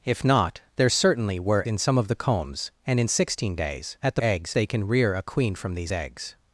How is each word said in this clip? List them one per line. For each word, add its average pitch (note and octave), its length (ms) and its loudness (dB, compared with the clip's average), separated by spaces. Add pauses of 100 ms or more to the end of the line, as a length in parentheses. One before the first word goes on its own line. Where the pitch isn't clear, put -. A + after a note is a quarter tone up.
If B2 200 -2
not, A#2 380 2 (160)
there B2+ 120 4
certainly A#2 500 2
were G2 260 2
in A2 120 -2
some C3 200 2
of G#2+ 100 2
the A#2 80 0
combs D#2 540 -2 (160)
and B2 140 2
in A#2 80 2
sixteen A2+ 480 -2
days D2 460 -6
at C3+ 120 0
the B2+ 80 0
eggs F#2+ 340 0
they A2 120 2
can G#2+ 200 -2
rear A2+ 280 2
a F#2+ 80 -4
queen A2+ 340 -2
from F#2+ 180 -6
these F2 180 -6
eggs. - 460 -6 (160)